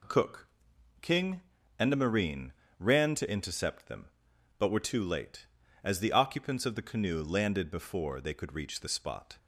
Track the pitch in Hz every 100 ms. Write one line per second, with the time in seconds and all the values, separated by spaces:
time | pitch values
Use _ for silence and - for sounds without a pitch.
0 | - 131 - - - _ _ _ - -
1 | - 175 185 185 _ _ _ - 120 139
2 | 127 110 85 69 65 - _ _ 95 143
3 | 151 151 - 101 95 - 85 - - 53
4 | - _ _ _ _ _ 101 107 - 123
5 | 92 78 - - - _ _ - 95 90
6 | 107 104 139 - - 131 131 110 - 110
7 | 98 82 76 95 104 98 80 85 - 95
8 | 78 65 71 76 73 73 71 - - -
9 | - 50 - -